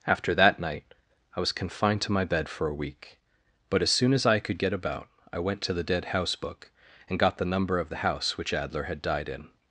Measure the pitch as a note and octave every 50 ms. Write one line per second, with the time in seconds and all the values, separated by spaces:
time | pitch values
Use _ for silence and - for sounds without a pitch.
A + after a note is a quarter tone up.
0 | _ - F2+ - - - - F#2+ F#2+ G2+ - - F2 D#2 D2 D2 _ _ - _
1 | _ _ _ _ _ _ - F#2 F2+ - - - F#2+ F#2 - - - G#2 G#2+ G#2
2 | - - G#2 F#2+ F#2+ E2 E2+ D#2+ D#2 - - - E2+ D2+ D2+ D2 D2 C#2+ C#2+ _
3 | - - - _ _ _ _ _ _ _ _ _ _ _ F#2+ F#2 F2 - - -
4 | B2+ B2+ C#3 C3+ - B2 A2 G#2+ - - G2 E2+ G2 F#2+ G2+ F#2+ - D2+ C#2+ -
5 | - _ _ _ _ _ - E2+ F2 F#2+ G2 F#2 - - F#2 F2 E2 - F2+ F2
6 | E2+ - - F#2+ F2 - - - - - - _ - - _ _ - - - -
7 | - - F#2 F2 G2+ F#2 - - F#2 F2+ F2+ F#2+ G2 F2 F#2 F2+ E2 D#2+ D#2+ -
8 | - F#2 D2+ C#2+ - - - - E2+ - G2+ D2+ C#2+ C2+ D2 D2+ C#2 D#2+ E2 D2+
9 | - E2+ D2+ D2 D2 - C2 C2+ - - _ _ _ _